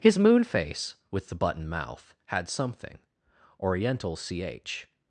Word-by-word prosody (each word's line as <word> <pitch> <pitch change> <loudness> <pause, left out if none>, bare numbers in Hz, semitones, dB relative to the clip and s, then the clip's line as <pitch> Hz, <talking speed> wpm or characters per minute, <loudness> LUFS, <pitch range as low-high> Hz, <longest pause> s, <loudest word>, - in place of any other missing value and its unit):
His 220 -3 +9
moon 225 +4 +9
face, 80 - -2 0.2
with - - -4
the - - -7
button 80 -1 -1
mouth, 80 -5 -7
had 90 -1 -2
something 125 -4 -4 0.6
Oriental 95 0 0
C 85 +2 -6
H. 95 - -7
95 Hz, 140 wpm, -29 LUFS, 85-140 Hz, 0.6 s, His